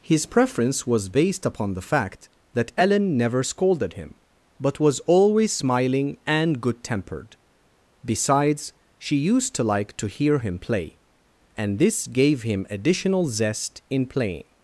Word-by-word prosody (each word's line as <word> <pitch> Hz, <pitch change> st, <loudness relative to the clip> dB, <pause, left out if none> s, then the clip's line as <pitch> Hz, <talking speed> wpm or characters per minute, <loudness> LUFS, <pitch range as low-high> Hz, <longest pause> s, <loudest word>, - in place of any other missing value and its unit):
His 155 Hz, -1 st, +2 dB
preference 135 Hz, -, +1 dB
was 115 Hz, -5 st, 0 dB
based 175 Hz, -, +1 dB
upon 100 Hz, -3 st, -3 dB
the 95 Hz, -, -10 dB
fact -, -, -2 dB, 0.3 s
that 115 Hz, -1 st, -1 dB
Ellen 195 Hz, -4 st, +3 dB
never 120 Hz, +2 st, +1 dB
scolded 185 Hz, +6 st, 0 dB
him, -, -, -14 dB, 0.4 s
but 140 Hz, +1 st, -2 dB
was 150 Hz, -4 st, +3 dB
always 205 Hz, +5 st, +5 dB
smiling 130 Hz, +2 st, 0 dB
and 155 Hz, -3 st, +1 dB
good 120 Hz, -1 st, -3 dB
tempered; 115 Hz, -6 st, -8 dB, 0.7 s
besides 145 Hz, +5 st, +1 dB, 0.3 s
she 145 Hz, -, -1 dB
used 250 Hz, -, +1 dB
to 130 Hz, -, 0 dB
like 105 Hz, -2 st, -2 dB
to 110 Hz, -, -4 dB
hear 145 Hz, +9 st, +1 dB
him 100 Hz, -9 st, -5 dB
play, 90 Hz, -, -5 dB, 0.6 s
and 100 Hz, -2 st, -3 dB
this 220 Hz, +3 st, +2 dB
gave 135 Hz, +1 st, +3 dB
him 100 Hz, -4 st, -3 dB
additional 180 Hz, -, 0 dB
zest 110 Hz, -2 st, -3 dB
in 130 Hz, -1 st, -1 dB
playing. 115 Hz, -, -4 dB
135 Hz, 150 wpm, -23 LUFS, 115-165 Hz, 0.7 s, always